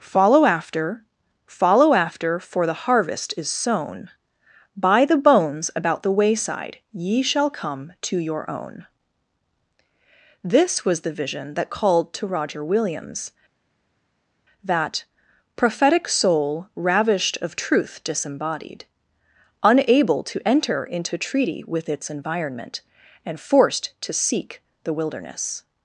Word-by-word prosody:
"Follow 225 +11 +6
after 170 - -1 0.4
follow 295 0 +5
after 170 -5 0
for 180 -1 -2
the 165 +8 -5
harvest 245 -3 +1
is - - -3
sown: - - -3 0.7
By 200 +6 +5
the 325 - +3
bones 175 - +4
about 165 -1 -1
the 195 - 0
wayside 210 +3 0
ye 205 +5 -1
shall 285 +2 +1
come 150 - -9
to 190 - -3
your 160 -2 -5
own!" - - -11 1.6
This 270 - +3
was 175 -4 0
the 165 -1 -5
vision 145 -1 -7
that 170 +2 -4
called 175 -6 +1
to 215 - -6
Roger 150 -5 -5
Williams, 195 -2 -3 1.3
that - - -2 0.5
"prophetic 275 +8 +3
soul 160 -1 +1
ravished 190 +2 +1
of 175 0 -7
truth - - -1
disembodied," 155 0 -6 0.8
"unable 260 +5 +5
to - - -7
enter 300 - +2
into 170 0 -5
treaty 270 +8 -2
with 165 -1 -6
its 150 0 -5
environment," 150 -4 -7 0.4
and - - -9
forced - - +2
to - - -6
seek - - -2 0.2
the 160 - -3
wilderness. 155 0 -6
175 Hz, 120 wpm, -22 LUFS, 160-225 Hz, 1.6 s, Follow